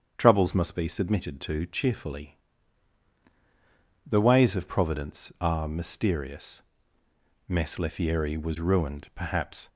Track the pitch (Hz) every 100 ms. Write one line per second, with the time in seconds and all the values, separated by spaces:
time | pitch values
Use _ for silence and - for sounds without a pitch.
0 | _ - 120 101 90 95 85 - 82 -
1 | 92 104 - 71 - 78 87 - 131 113
2 | 78 71 73 _ _ _ _ _ _ _
3 | _ _ _ _ _ _ _ _ _ _
4 | - 107 110 127 123 98 - - 82 73
5 | 73 - - - 85 80 78 78 85 -
6 | 107 80 67 71 - - _ _ _ _
7 | _ _ _ _ - 87 78 - 82 -
8 | 82 82 76 78 80 80 82 95 73 71
9 | - - 87 - - - -